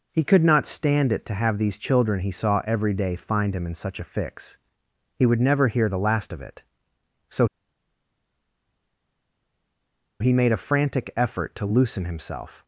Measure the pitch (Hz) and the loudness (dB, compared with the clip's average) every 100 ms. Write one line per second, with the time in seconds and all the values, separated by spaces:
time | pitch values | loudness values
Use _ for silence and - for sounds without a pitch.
0 | _ - 151 190 165 151 - - 147 143 | _ -4 4 4 6 4 2 -2 2 2
1 | 135 104 - 101 113 104 107 - - 127 | 2 0 -2 -2 0 0 -2 -2 0 2
2 | 110 98 98 - 110 101 - 113 107 98 | 2 0 -2 -2 0 0 0 -2 0 0
3 | 95 87 - 107 101 95 87 85 98 - | -2 -4 -2 -2 0 -2 -4 -6 -8 -8
4 | 85 - 82 - - - _ _ _ _ | -8 -6 -6 -8 -16 -16 _ _ _ _
5 | _ _ 123 117 127 139 131 123 110 92 | _ _ 2 4 2 2 0 2 0 0
6 | 107 110 - 76 60 - _ _ _ _ | 0 -2 -4 -12 -12 -18 _ _ _ _
7 | _ _ _ - 117 _ _ _ _ _ | _ _ _ -2 -2 _ _ _ _ _
8 | _ _ _ _ _ _ _ _ _ _ | _ _ _ _ _ _ _ _ _ _
9 | _ _ _ _ _ _ _ _ _ _ | _ _ _ _ _ _ _ _ _ _
10 | _ _ 127 127 123 110 - 143 143 139 | _ _ 2 4 2 0 0 0 0 -2
11 | - - 120 - 80 - 101 113 127 - | -6 -4 -2 -2 -8 -6 0 2 0 -2
12 | 85 82 - 67 57 - | -6 -8 -8 -10 -12 -18